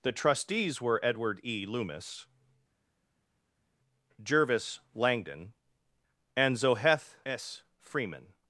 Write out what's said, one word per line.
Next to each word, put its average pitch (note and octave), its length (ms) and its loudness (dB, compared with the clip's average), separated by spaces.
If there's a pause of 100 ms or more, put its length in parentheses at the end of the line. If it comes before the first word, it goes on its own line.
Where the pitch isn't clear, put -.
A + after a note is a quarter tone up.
The B2+ 80 2
trustees D#3 680 0
were A#2 220 2
Edward A2+ 400 -2
E. G#2+ 220 -6
Loomis, G2 600 -8 (2000)
Jervis B2+ 600 2 (120)
Langdon, F#2+ 600 0 (840)
and C3 200 4
Zoheth C3 680 2
S. - 380 -10 (140)
Freeman. F2+ 560 -8 (160)